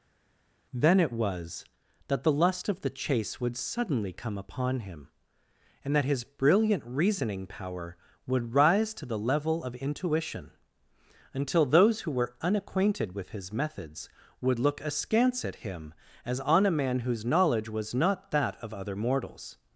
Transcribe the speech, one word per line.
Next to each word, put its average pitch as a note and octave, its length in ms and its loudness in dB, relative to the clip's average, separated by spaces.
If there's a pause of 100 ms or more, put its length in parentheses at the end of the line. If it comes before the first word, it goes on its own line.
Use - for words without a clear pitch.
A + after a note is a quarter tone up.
(720)
Then D#3 260 4
it E3 140 2
was F#2 520 -2 (440)
that C#3 140 0
the D#3+ 80 4
lust E3+ 380 2
of F#3 120 -2
the - 100 -2
chase - 500 -2
would A#2+ 160 -2
suddenly C3 560 -2
come G#2 240 -6
upon B2+ 440 -2
him, E2+ 280 -10 (760)
and C#3+ 120 -2
that C#3+ 100 4
his C3 180 0
brilliant F#3+ 640 2
reasoning B2 600 -2
power F2+ 500 -8 (300)
would A#2+ 260 -2
rise F3+ 400 4
to - 120 -10
the A#2 140 -2
level D3 460 0
of B2 120 -6
intuition, D3 760 -4 (840)
until C#3+ 320 2
those F#3 360 6
who D#3+ 100 -4
were B2 300 -2
unacquainted F#3+ 720 0
with F#2+ 140 -6
his F#2+ 240 -8
methods G2+ 560 -6 (320)
would B2 180 2
look C#3+ 220 0
askance A#3 640 0
at G2 120 -4
him E2 360 -8 (320)
as B2+ 160 -2
on D#3+ 240 4
a G3 60 4
man C3 300 0
whose A2+ 240 -2
knowledge B2+ 440 2
was G#2+ 260 -4
not F3+ 360 0
that C3 300 0
of G#2+ 120 -8
other G2 220 -4
mortals. G#2+ 600 -4 (200)